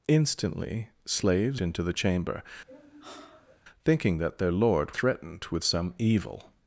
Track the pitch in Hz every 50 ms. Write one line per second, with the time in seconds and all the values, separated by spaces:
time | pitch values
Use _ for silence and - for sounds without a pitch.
0 | _ - 151 156 151 143 - - - 90 - - - - 95 113 107 - _ _
1 | _ - - - - 98 90 92 107 131 139 120 95 85 85 - 85 87 87 -
2 | - 98 90 90 85 - - - - - - - - - - - - - - -
3 | - - - - - - - - _ _ - _ _ - _ _ _ 151 160 151
4 | - 107 85 80 82 78 - - 95 87 87 92 113 117 95 76 73 - - -
5 | - 127 123 - - 82 82 87 - - 85 82 - - - 85 87 90 - -
6 | 117 110 113 101 - 53 50 - - - _ _ _